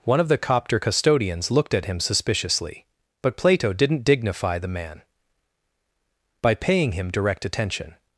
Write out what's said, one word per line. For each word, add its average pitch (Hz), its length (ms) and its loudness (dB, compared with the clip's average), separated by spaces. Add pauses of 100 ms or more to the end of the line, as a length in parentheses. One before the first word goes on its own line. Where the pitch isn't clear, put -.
One 127 160 4
of 170 100 2
the 151 80 4
'copter 123 420 0
custodians 104 720 0
looked 147 220 2
at 98 120 0
him 92 140 -4
suspiciously, - 840 -4 (360)
but 127 160 -2
Plato 170 360 2
didn't 139 320 0
dignify 104 540 0
the 92 80 -6
man 85 360 -8 (1400)
by 113 140 4
paying 175 380 0
him 90 180 -6
direct 98 340 -2
attention. - 500 -6 (220)